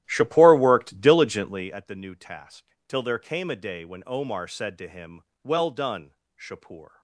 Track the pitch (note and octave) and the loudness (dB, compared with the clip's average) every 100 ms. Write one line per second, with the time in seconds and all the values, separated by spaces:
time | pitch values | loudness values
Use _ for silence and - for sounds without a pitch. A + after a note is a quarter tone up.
0 | _ - - - E3 D3+ B2+ B2 - F#2+ | _ -2 0 8 8 8 6 4 2 2
1 | B2 E3 B2 G#2 G2 F#2+ F#2 G2+ - G2 | 4 4 2 -2 -8 -8 -10 -12 -14 -14
2 | F#2+ F2+ - E2 C#2+ - _ _ _ C3+ | -14 -18 -18 -20 -20 -20 _ _ _ -8
3 | A#2+ A#2 - E3 F3+ A#2 G2+ F2 E2 F#2 | -6 -8 -6 -8 -8 -10 -10 -12 -14 -16
4 | - B2+ C3+ G2 E2+ - G#2+ F2+ F2 F2+ | -10 -8 -6 -8 -10 -10 -10 -10 -16 -16
5 | E2+ E2+ _ _ B2+ E3 E3+ A#2+ C#3 G2 | -18 -20 _ _ -6 -4 -4 -6 -8 -8
6 | C#2+ _ _ _ - F#2 _ E2+ D2+ _ | -14 _ _ _ -18 -18 _ -20 -20 _